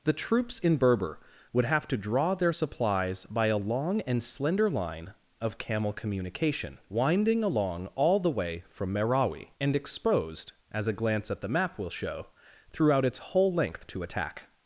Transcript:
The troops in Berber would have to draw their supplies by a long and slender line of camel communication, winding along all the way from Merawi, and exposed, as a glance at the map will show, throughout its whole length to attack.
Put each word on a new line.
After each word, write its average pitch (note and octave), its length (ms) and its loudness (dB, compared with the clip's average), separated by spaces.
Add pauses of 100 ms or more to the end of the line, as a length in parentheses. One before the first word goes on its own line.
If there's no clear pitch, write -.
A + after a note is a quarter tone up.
The D#3 100 2
troops A#3+ 440 -2
in E3 200 2
Berber A#2 440 2 (320)
would A#2+ 140 4
have D3 240 0
to C3 80 0
draw B2 360 0
their F3+ 200 0
supplies G2 760 -2
by A2+ 220 0
a G#2+ 100 4
long C3+ 440 -2
and B2 220 0
slender G3 460 0
line E2+ 460 -4 (260)
of A2+ 160 -4
camel G#2+ 340 -2
communication, G2 880 -4 (140)
winding G3 520 2
along G2 520 0
all E3+ 240 4
the F3 120 2
way F2 360 -2
from F#2+ 260 -4
Merawi, A2 560 0 (100)
and C#3 160 2
exposed, C#3 760 -2 (180)
as G#2+ 160 -2
a G#2 120 -2
glance A2 320 0
at G2+ 100 -4
the G2 80 -6
map F3 300 -2
will F2+ 100 -4
show, D#2+ 380 -6 (420)
throughout C#3+ 360 4
its B2 140 0
whole F#3+ 320 2
length D3 360 -2
to F#2 160 -6
attack. - 460 -6 (160)